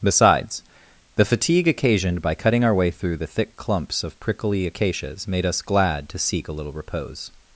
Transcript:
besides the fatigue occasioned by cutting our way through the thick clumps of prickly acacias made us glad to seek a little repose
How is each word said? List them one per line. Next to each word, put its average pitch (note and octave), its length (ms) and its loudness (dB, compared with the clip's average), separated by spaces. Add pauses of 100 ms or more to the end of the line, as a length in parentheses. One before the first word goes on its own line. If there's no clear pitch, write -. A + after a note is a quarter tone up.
besides G2 600 4 (520)
the G#2+ 100 6
fatigue E3+ 420 2
occasioned F#2+ 560 2
by D#2+ 100 0
cutting A#2 300 2
our A2+ 100 4
way F#2 160 4
through E2+ 280 -4
the D#2 100 -6
thick - 280 -4
clumps - 480 -4
of - 160 -10
prickly G#2 460 -2
acacias F2 600 -4
made F#2 180 -2
us F2+ 160 -2
glad F2 480 0
to - 80 -12
seek - 300 -4
a E2 60 -8
little D2 200 -8
repose D2 580 -8 (240)